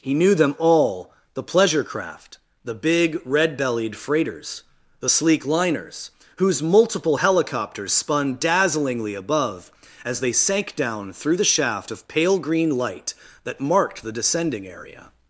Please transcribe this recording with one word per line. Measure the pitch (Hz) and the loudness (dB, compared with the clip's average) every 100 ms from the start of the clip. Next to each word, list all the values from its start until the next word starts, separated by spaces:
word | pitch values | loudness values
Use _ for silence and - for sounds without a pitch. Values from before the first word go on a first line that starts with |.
He | 131 | 0
knew | 143 185 | 2 4
them | 180 143 143 | 6 4 4
all: | 165 160 127 92 90 _ _ | 4 6 4 0 -12 _ _
the | - | -10
pleasure | - 175 190 151 | 0 4 4 2
craft, | 120 110 87 78 - - _ _ | -2 -8 -10 -14 -20 -20 _ _
the | 120 | -12
big, | 110 156 170 170 156 | -4 0 2 2 -2
red | 127 147 160 | -2 0 0
bellied | 135 135 117 113 | 0 -2 0 -4
freighters, | 101 - 151 143 80 - - _ _ _ _ | -6 -2 -2 -2 -6 -14 -16 _ _ _ _
the | 131 | -2
sleek | - 165 151 131 | 2 4 2 2
liners, | 160 180 127 82 - - _ _ - | 0 0 -2 -6 -16 -16 _ _ 0
whose | 190 143 | 0 2
multiple | 160 202 226 170 165 139 | 4 6 4 0 0 2
helicopters | 196 185 - 127 104 - 95 | 4 2 0 -4 -6 -8 -2
spun | - - 147 139 123 | -2 0 0 0 -2
dazzlingly | 165 175 190 151 139 120 107 98 | 0 2 2 0 -2 -2 -4 -6
above | 98 156 123 92 - _ - - 123 | -2 -2 -2 -6 -16 _ -20 -12 -8
as | 123 | -2
they | 127 | 0
sank | 113 185 196 196 - | 0 0 0 -4 -4
down | 123 110 95 | -4 -4 -10
through | 92 147 180 | -6 -2 0
the | |
shaft | 196 - 131 104 - | 2 2 0 -4 -8
of | 107 - | -14 -4
pale | 156 175 190 | 0 2 2
green | 143 165 165 127 | 0 0 2 0
light | 120 90 - - - - | -2 -6 -12 -14 -20 -14
that | 120 - | -12 -6
marked | 139 190 147 - | 2 2 2 -4
the | 113 | -8
descending | 110 107 165 170 110 95 | -4 -2 0 -2 -4 -8
area. | 87 78 78 - _ | -14 -18 -20 -20 _